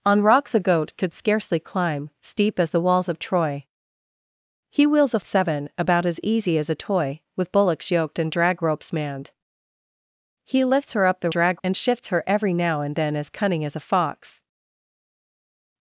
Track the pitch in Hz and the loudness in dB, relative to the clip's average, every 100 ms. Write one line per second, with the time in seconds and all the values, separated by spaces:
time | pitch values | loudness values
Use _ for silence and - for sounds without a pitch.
0 | 202 208 208 262 - 220 185 165 156 - | 4 4 6 4 4 0 2 2 0 -4
1 | 175 - - 214 - 160 - 190 175 147 | -6 -2 0 0 0 -4 -2 -2 -2 -2
2 | 147 _ - - 208 - 165 170 180 180 | -8 _ -8 0 0 0 0 0 2 2
3 | 180 165 - 185 156 143 - _ _ _ | 0 -6 -2 0 0 -4 -12 _ _ _
4 | _ _ _ _ _ _ _ - 294 302 | _ _ _ _ _ _ _ 2 4 4
5 | 277 214 - 196 175 147 143 - 165 175 | 2 0 0 0 0 -2 -6 -4 0 2
6 | 175 165 202 226 190 160 151 156 - 190 | 0 -2 -2 0 0 0 0 -4 -2 -2
7 | 139 143 _ - 180 202 196 160 - 170 | -2 -6 _ -6 0 2 2 0 0 0
8 | 156 - 160 170 175 175 165 151 - 156 | 0 -2 -2 0 0 0 -2 -2 -4 -4
9 | 147 135 139 _ _ _ _ _ _ _ | -4 -8 -12 _ _ _ _ _ _ _
10 | _ _ _ _ _ 262 262 269 - 220 | _ _ _ _ _ 0 2 0 0 0
11 | 185 185 170 170 175 175 185 185 - 240 | 2 2 -2 0 0 0 -4 -2 0 -2
12 | - 175 - 202 202 175 175 151 147 151 | -2 -2 0 0 0 0 0 -2 -4 -2
13 | 151 151 147 - 202 165 151 151 - 190 | -2 -2 -6 -4 -2 -2 -4 -6 -2 0
14 | 156 - - - _ _ _ _ _ _ | 0 -6 -16 -18 _ _ _ _ _ _
15 | _ _ _ _ _ _ _ _ | _ _ _ _ _ _ _ _